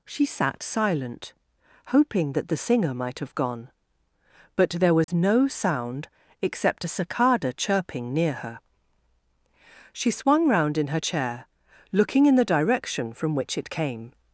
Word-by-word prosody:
She 290 - 0
sat - - -3
silent, 160 - -3 0.5
hoping 215 - +2
that - - -2
the 165 -2 -1
singer 205 - +1
might 125 0 -6
have 145 - -9
gone, 120 0 -4 0.9
but 185 -2 +4
there 175 0 +3
was 160 +1 +2
no 205 +10 +4
sound 140 - -3 0.3
except - - -1
a - - -3
cicada 190 - +1
chirping 155 -10 -2
near 160 0 +1
her. 115 -2 -10 1.3
She 240 - -1
swung 295 +8 +3
round 155 - +2
in 150 -2 0
her 160 +2 -1
chair, 130 -7 -3 0.5
looking 210 +8 +4
in 280 -2 +7
the 250 -1 +5
direction 160 - 0
from 155 +5 -3
which 130 - -3
it - - -6
came. 120 -7 -5
165 Hz, 145 wpm, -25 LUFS, 130-215 Hz, 1.3 s, in